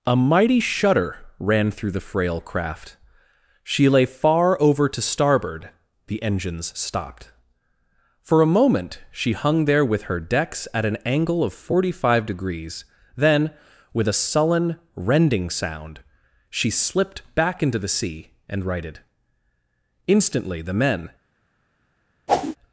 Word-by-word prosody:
A 125 - +3
mighty 180 - +4
shudder 200 - +1
ran 105 +2 +1
through 105 -1 -6
the 95 - -7
frail 90 -4 -2
craft; - - -8 0.7
she 140 -1 +4
lay 130 -2 +5
far 155 +8 +2
over 145 -1 +4
to 120 - -6
starboard; 135 - +1 0.4
the 110 +2 -7
engines 90 -5 -4
stopped. - - -5 0.9
For 160 0 +4
a 160 +4 +4
moment 95 - +2
she 115 - -2
hung 150 +8 +1
there 145 0 +4
with 105 -5 -1
her 90 -3 -5
decks 80 - -2
at 110 -1 -1
an 105 0 -1
angle 160 +6 0
of - - -2
forty 180 +1 -1
five 120 -7 +1
degrees, 90 -5 -8 0.3
then, 150 +1 +3 0.4
with 110 -1 -1
a 105 - +4
sullen, 170 +2 +1 0.2
rending 115 - +1
sound, 80 -3 -6 0.5
she - - -1
slipped 195 +1 +2
back 170 +3 0
into 130 -7 0
the 100 -1 -1
sea 80 -2 -4 0.2
and 100 -2 -6
righted. 85 -4 -7 1.1
Instantly 135 - +2
the 95 +5 -4
men 95 -12 0
120 Hz, 130 wpm, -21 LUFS, 95-155 Hz, 1.1 s, lay